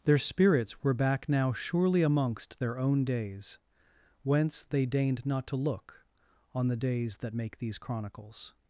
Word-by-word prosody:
Their 150 -1 +6
spirits 145 - +3
were 135 -2 +3
back 135 +4 0
now 135 -3 +3
surely 180 - +2
amongst 140 -9 0
their 125 0 -3
own 135 +1 +2
days, 105 -6 -5 0.6
whence 150 +2 +1
they 140 -3 0
deigned 135 -1 0
not 135 -2 -1
to 135 - -3
look 140 +1 -5 0.5
on 125 0 +1
the 120 - -1
days 120 -3 -2
that 115 -2 -7
make 115 +1 -6
these 115 -4 -5
chronicles. 110 -2 -9
130 Hz, 160 wpm, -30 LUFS, 115-140 Hz, 0.6 s, Their